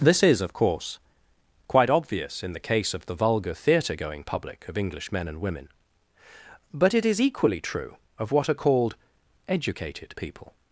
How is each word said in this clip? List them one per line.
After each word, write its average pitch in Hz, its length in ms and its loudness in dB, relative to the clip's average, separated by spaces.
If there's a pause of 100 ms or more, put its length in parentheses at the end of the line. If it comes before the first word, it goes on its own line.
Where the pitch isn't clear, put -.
This 160 200 6
is, 135 180 6
of 92 100 -4
course, - 460 0 (680)
quite 127 240 4
obvious 117 500 -2
in 90 120 -8
the 82 60 -10
case 110 360 -2
of 87 100 -12
the - 80 -8
vulgar 101 400 0
theatre 151 420 2
going 76 300 -8
public - 460 -8
of 82 80 -6
English 92 340 -6
men 90 160 -4
and 80 140 -8
women. 76 260 -6 (1040)
But 180 200 2
it 226 100 2
is 220 160 2
equally 147 400 2
true 64 360 -8 (220)
of 113 140 -4
what 143 160 2
are 156 60 0
called 127 420 2 (500)
educated 90 680 -6
people. - 400 -12 (180)